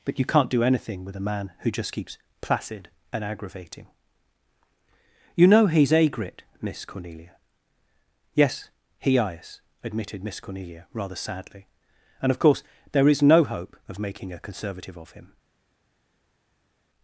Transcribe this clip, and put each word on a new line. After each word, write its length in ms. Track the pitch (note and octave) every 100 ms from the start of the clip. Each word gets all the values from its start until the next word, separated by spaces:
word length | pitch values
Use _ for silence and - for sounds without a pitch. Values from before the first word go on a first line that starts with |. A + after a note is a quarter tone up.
But 140 | - C3+
you 80 |
can't 240 | B2+ D#3 B2+
do 140 | B2
anything 420 | A#2+ B2+ - F#2
with 100 | F#2
a 120 | F#2+ G2+
man 240 | G#2 G2 _
who 120 | A#2
just 200 | G#2+ G2+
keeps 260 | - F#2 - _ _
placid 480 | - B2 - G#2+ F2+ _ _
and 100 | A2+
aggravating." 640 | G#2+ G#2+ F#2+ - F2 - G2 _ _ _ _ _ _ _ _ _ _ _ _ _ _
"You 100 | -
know 220 | F3+ G#3+ G3+
he's 260 | D#3 C#3
a 160 | D#3+ D#3
Grit, 340 | C#3+ G#2 - _ _
Miss 260 | G#2+ -
Cornelia." 500 | - G2+ F2 E2 E2+ _ _ _ _ _ _ _ _ _ _
"Yes, 360 | - C#3 - - _ _ _
he 180 | C#3 B2+
IS," 440 | G#2 E2+ - - _ _
admitted 400 | A#2 G#2+ G#2+ G2
Miss 160 | G2+ -
Cornelia 480 | - F#2+ F2 E2+ -
rather 240 | A2 G2 F#2
sadly. 500 | - F#2+ - G2 - _ _ _ _ _
"And 80 | C3
of 80 | B2+
course 240 | D#3 C3+ _ _ _
there 160 | C#3 C#3
is 120 | C#3+
no 220 | C#3+ E3
hope 340 | C#3 G2+ F2 - -
of 100 | F#2
making 340 | G2+ - F#2+
a 60 | F2
Conservative 580 | - G2 G#2 F#2 - F2
of 140 | D#2+
him. 220 | F2 F2 _ _ _ _ _ _ _ _ _ _ _ _ _ _ _ _ _